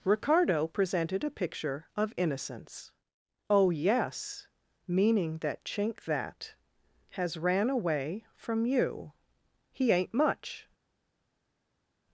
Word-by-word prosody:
Ricardo 215 Hz, -, +4 dB
presented 185 Hz, +1 st, -1 dB
a 300 Hz, -, 0 dB
picture 155 Hz, -, -4 dB
of 215 Hz, +1 st, 0 dB
innocence. 155 Hz, -7 st, -4 dB, 0.6 s
"Oh, 200 Hz, -2 st, +6 dB
yes 250 Hz, -, -1 dB, 0.4 s
meaning 185 Hz, -3 st, +2 dB
that 150 Hz, -3 st, -4 dB
Chink 210 Hz, +2 st, -3 dB
that -, -, -4 dB, 0.6 s
has 175 Hz, -3 st, -2 dB
ran 180 Hz, +7 st, +2 dB
away 175 Hz, -, -1 dB
from 225 Hz, 0 st, -2 dB
you. 255 Hz, +1 st, 0 dB, 0.6 s
He 260 Hz, -3 st, +1 dB
ain't 180 Hz, +4 st, +3 dB
much!" 300 Hz, +5 st, 0 dB
195 Hz, 100 wpm, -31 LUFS, 165-230 Hz, 0.6 s, Oh